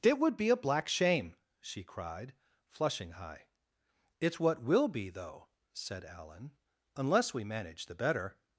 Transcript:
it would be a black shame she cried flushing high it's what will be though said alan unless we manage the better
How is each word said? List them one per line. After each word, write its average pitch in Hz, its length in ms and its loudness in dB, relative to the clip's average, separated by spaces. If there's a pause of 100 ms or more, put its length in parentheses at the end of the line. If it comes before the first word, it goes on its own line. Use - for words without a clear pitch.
it 269 140 8
would 285 180 4
be 214 140 0
a 240 80 6
black 151 300 0
shame 156 480 2 (240)
she - 240 -12
cried 90 500 -10 (320)
flushing 110 460 -4
high 85 360 -14 (680)
it's 165 220 0
what 160 220 2
will 202 260 4
be 107 220 -4
though 87 380 -10 (260)
said - 320 -10
alan 85 500 -16 (400)
unless 160 380 2
we 113 100 -2
manage 101 400 -6
the - 100 -12
better 113 440 -2 (200)